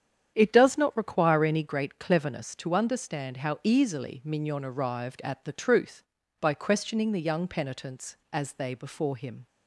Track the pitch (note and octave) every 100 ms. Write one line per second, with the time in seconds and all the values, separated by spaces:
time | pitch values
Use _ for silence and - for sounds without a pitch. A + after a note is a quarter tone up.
0 | _ _ _ - G#3+ A#3 C4 - D4+ -
1 | G#3 - E3 D#3 D#3 D#3 D3 C#3+ C#3+ _
2 | - F3 C#3+ A#2 A2 - E3 F3 A3+ B3+
3 | - D3+ C3 B2+ D3+ D3+ G#3+ B3+ C4 D3+
4 | A#2+ B2+ D3 D3+ D3+ C#3+ C3+ B2 B2+ B2
5 | B2 - B2+ C3+ - - - A#3 - -
6 | _ _ _ _ D#3 C#3+ - G#3 - A3
7 | A3 G3+ D#3 D#3 - - C3+ B2+ C3+ C3
8 | - - _ D#3+ C#3+ - C3 B2+ C#3 -
9 | D3+ B2 C3 A#2 B2 _